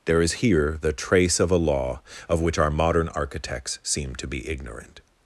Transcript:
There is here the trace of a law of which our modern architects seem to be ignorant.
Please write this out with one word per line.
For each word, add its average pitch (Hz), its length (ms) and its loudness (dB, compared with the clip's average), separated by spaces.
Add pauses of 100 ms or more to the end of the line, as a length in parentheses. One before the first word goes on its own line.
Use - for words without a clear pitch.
There 82 160 4
is 85 120 2
here 78 480 2
the 76 120 0
trace 90 460 2
of 90 120 2
a 92 60 4
law 67 440 0 (260)
of 85 140 0
which 82 160 0
our 76 140 2
modern 82 380 2
architects - 760 -8
seem 65 320 -4
to - 120 -10
be 65 220 -8
ignorant. - 520 -12 (240)